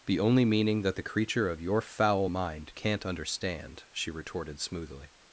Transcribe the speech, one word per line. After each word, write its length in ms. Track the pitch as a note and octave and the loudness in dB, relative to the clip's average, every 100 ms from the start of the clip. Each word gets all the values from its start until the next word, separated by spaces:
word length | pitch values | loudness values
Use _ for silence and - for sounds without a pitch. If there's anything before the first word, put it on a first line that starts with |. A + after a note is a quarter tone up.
| - | 2
"The 120 | F2+ | 2
only 260 | G#2+ B2+ | 6 6
meaning 360 | A#2+ G#2+ G#2+ G#2+ | 6 4 4 2
that 160 | F#2+ - | 0 -2
the 60 | |
creature 460 | - G#2+ A2 B2 G2 | -2 -2 0 0 0
of 120 | D#2+ | -2
your 200 | E2+ G#2+ | 0 0
foul 480 | - - G#2+ G2+ F#2+ | 0 2 4 4 2
mind 460 | F2+ F2 D#2 D#2 | 0 -2 -6 -12
can't 300 | - G#2+ G#2 | -4 -2 0
understand," 800 | F#2+ F2 D#2 - F#2+ E2 C#2 D2+ - | -2 -4 -6 -4 -4 -4 -8 -16 -12
she 200 | - - | -6 -6
retorted 500 | D#2+ D2+ F2+ D2+ D2 | -6 -6 -6 -6 -8
smoothly. 480 | - E2+ D#2 C2+ D2 - - | -6 -6 -8 -12 -16 -20 -20